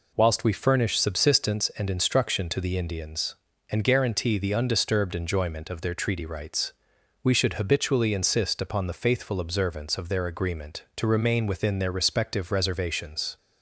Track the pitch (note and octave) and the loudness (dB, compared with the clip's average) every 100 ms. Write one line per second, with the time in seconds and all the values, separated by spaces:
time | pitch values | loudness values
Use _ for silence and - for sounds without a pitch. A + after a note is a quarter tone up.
0 | _ - A2+ - A2+ G2 - C3 A2+ - | _ 4 4 4 0 2 2 4 2 0
1 | G#2+ F#2 - - - G#2+ - - G2 F2+ | -2 2 2 2 0 -2 -2 -2 -2 0
2 | - C3+ A#2+ - F2 - F2+ F2+ E2+ E2 | 2 2 0 -4 -2 -2 -2 -2 -2 -4
3 | D#2 D#2 - - _ _ _ G#2+ G#2 C3 | -6 -6 -8 -10 _ _ _ 0 4 4
4 | B2+ G#2+ A#2+ G#2 G2 G#2 B2 A2 - G#2+ | 2 0 0 0 2 0 2 0 2 2
5 | G2 F2 E2 G2 F2+ D#2 D#2+ E2+ F2 E2+ | 2 -2 -2 0 0 -4 -8 -6 -4 -4
6 | - F2 D#2+ D#2 D#2 - - _ _ _ | -4 -4 -4 -8 -6 -6 -6 _ _ _
7 | _ _ C3 B2 A#2+ - G2 C#3 - C3 | _ _ 0 2 2 0 2 2 4 2
8 | A2+ G2 F#2+ A#2 G2 - - G#2 F2+ - | 2 2 2 0 0 -2 -2 -2 -2 0
9 | A#2+ B2 - F#2 E2 F#2 F#2 D#2+ D2 - | 0 0 -2 -4 -2 0 0 -2 -6 -6
10 | F2 F#2+ F2+ E2+ F#2 E2 D2 - - - | -2 -2 -2 -2 -2 -2 -8 -14 -14 -2
11 | A2 A2 A#2 A#2 G#2+ F#2 G#2+ G2 F#2 F#2 | 2 2 4 2 0 0 0 2 0 0
12 | - - A2 G#2 F2+ G2 F#2+ F2 F2 - | 0 0 -2 -4 0 0 0 -2 -2 -4
13 | D#2 D#2 - - _ _ | -6 -8 -8 -10 _ _